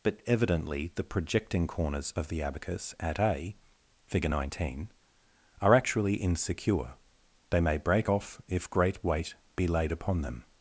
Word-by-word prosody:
But 105 0 0
evidently 85 -10 +1
the - - -2
projecting 100 -1 0
corners 70 -5 -3
of 75 - -3
the 80 -2 -3
abacus 70 -2 -5
at 80 +2 -3
a, 105 -2 +1 0.5
Figure 80 - 0
nineteen., 70 -2 -3 0.7
are 100 +4 +9
actually 110 -6 +3
insecure; 90 -5 0 0.5
they 85 - +4
may 80 -2 +3
break 105 +8 +2
off, 100 0 -1
if 90 -1 -3
great 90 0 +2
weight 85 -2 -1 0.2
be 90 - +2
laid 80 -1 +1
upon 85 +1 -1
them. - - -7
85 Hz, 145 wpm, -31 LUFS, 80-100 Hz, 0.7 s, are